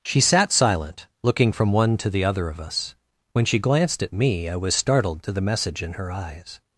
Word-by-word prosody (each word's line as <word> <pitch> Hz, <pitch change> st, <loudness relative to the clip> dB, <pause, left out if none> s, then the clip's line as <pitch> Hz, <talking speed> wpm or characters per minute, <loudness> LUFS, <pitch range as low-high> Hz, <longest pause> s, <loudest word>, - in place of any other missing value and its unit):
She 140 Hz, -, 0 dB
sat 180 Hz, +9 st, +5 dB
silent, 90 Hz, -6 st, +1 dB, 0.2 s
looking 120 Hz, -2 st, +3 dB
from 105 Hz, -1 st, 0 dB
one 115 Hz, +1 st, +3 dB
to 105 Hz, -, -3 dB
the 100 Hz, -2 st, -1 dB
other 95 Hz, -4 st, -2 dB
of 80 Hz, +2 st, -11 dB
us. 80 Hz, 0 st, -5 dB, 0.4 s
When 120 Hz, -1 st, +2 dB
she 115 Hz, 0 st, +2 dB
glanced 145 Hz, -, +1 dB
at -, -, -7 dB
me 95 Hz, -6 st, -1 dB
I 85 Hz, -, -6 dB
was 90 Hz, 0 st, -1 dB
startled 95 Hz, -, +1 dB
to 100 Hz, -, -6 dB
the 100 Hz, -, -4 dB
message 105 Hz, -2 st, -2 dB
in 85 Hz, 0 st, -8 dB
her 90 Hz, -1 st, -9 dB
eyes. 90 Hz, -2 st, -11 dB
100 Hz, 220 wpm, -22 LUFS, 90-120 Hz, 0.4 s, sat